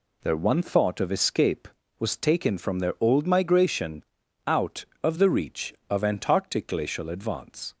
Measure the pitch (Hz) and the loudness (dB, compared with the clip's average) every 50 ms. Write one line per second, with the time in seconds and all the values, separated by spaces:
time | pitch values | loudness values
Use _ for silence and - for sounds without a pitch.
0 | _ _ _ _ _ 85 80 80 85 104 131 170 175 - - 175 117 92 87 - | _ _ _ _ _ -4 -2 0 2 2 2 2 -2 2 2 2 2 2 0 -2
1 | 101 87 98 - - - _ - 151 107 78 _ - - _ _ _ _ _ _ | -2 -2 -2 -2 -2 0 _ 2 2 2 2 _ -10 -20 _ _ _ _ _ _
2 | 110 110 - _ - 151 165 170 - 131 101 87 - - 92 92 92 90 - _ | -4 -4 -4 _ 0 0 0 2 2 -2 -2 0 -2 -2 -2 0 -2 -2 0 _
3 | 113 113 127 143 151 180 185 185 190 160 175 180 185 175 - - 90 80 80 78 | 2 4 4 2 2 2 2 2 2 4 4 4 4 2 0 -4 -6 -6 -6 -10
4 | _ _ _ _ _ _ _ _ _ 139 160 143 98 85 _ - - _ _ _ | _ _ _ _ _ _ _ _ _ -2 0 0 -2 -2 _ -12 -16 _ _ _
5 | - 160 160 165 196 190 151 101 80 65 _ - - - - _ _ _ 101 98 | -4 -2 2 2 2 4 4 2 -2 -2 _ -12 -12 -12 -12 _ _ _ -2 0
6 | 101 104 104 101 - - 151 190 190 _ - 110 - - 95 82 76 73 - - | 0 0 -2 -2 0 2 2 2 0 _ -6 -6 -4 -2 -4 -4 -4 -4 -6 -8
7 | 82 80 87 95 104 110 87 65 58 - - - - - _ _ | -6 -6 -6 -6 -4 -4 -4 -6 -8 -14 -16 -14 -14 -14 _ _